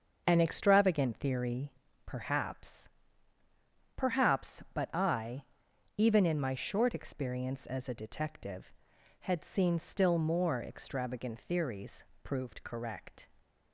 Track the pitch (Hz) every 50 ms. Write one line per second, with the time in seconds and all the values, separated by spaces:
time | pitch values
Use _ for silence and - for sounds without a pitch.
0 | _ _ _ _ _ - 175 170 170 160 - - - 202 196 202 196 196 160 -
1 | 135 127 110 - - 139 131 123 123 123 120 123 139 143 _ _ _ _ _ _
2 | _ - - 123 - - 143 147 107 95 - - - - - - - - _ _
3 | _ _ _ _ _ _ _ _ _ _ _ _ _ _ _ _ _ _ _ -
4 | 262 254 220 262 247 180 139 - - - - - - - - 151 143 - - 170
5 | 196 180 135 113 110 117 123 143 - _ _ _ _ _ _ _ _ _ _ -
6 | 214 226 202 214 185 170 156 151 139 131 131 - - - - 202 240 247 - -
7 | - - - - 139 123 123 127 127 131 135 - - - 131 135 - - 120 -
8 | 117 - - - 156 147 - - - 101 92 98 - - - _ _ _ _ _
9 | _ - _ _ - - 180 160 - - - 190 185 175 170 165 - - - -
10 | 190 180 170 165 156 156 165 175 180 165 135 120 117 - - - - - - 131
11 | 127 120 123 117 - 120 113 113 - - 170 180 165 135 107 98 101 123 - -
12 | - _ - - _ - 143 131 131 120 - - - - - 117 117 117 101 -
13 | - - _ - - _ _ _ _ _ _ _ _ _